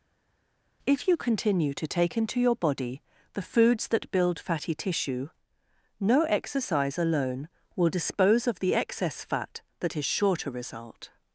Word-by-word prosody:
If 280 +4 +2
you 360 - +6
continue 205 - 0
to 155 - -4
take 175 +6 0
into 225 +2 0
your 245 -1 +4
body 135 - -2 0.3
the 200 - -4
foods 230 +3 +3
that 225 - -1
build 180 -3 +2
fatty 165 -2 -2
tissue, 145 -5 -3 0.7
no 235 +10 +4
exercise 175 - 0
alone 145 -4 -1 0.3
will 170 -2 +3
dispose 200 +6 +3
of 225 -8 0
the 185 - +2
excess 485 -1 -2
fat - - -5 0.2
that 175 - -2
is 150 -2 -2
sure 200 -2 +2
to 145 - -5
result. 120 -2 -10
180 Hz, 150 wpm, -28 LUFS, 150-230 Hz, 0.7 s, you